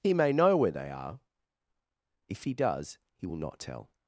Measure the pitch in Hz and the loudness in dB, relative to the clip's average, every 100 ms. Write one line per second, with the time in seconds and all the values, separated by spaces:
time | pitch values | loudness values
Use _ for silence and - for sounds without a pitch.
0 | 196 175 147 143 180 185 110 71 69 67 | 2 4 4 6 6 6 2 0 -8 -10
1 | 67 117 _ _ _ _ _ _ _ _ | -10 -12 _ _ _ _ _ _ _ _
2 | _ _ _ 107 139 131 127 69 73 - | _ _ _ -8 -6 0 0 0 -6 -14
3 | _ _ 90 80 78 - - 60 52 _ | _ _ -8 -6 -8 -10 -12 -12 -16 _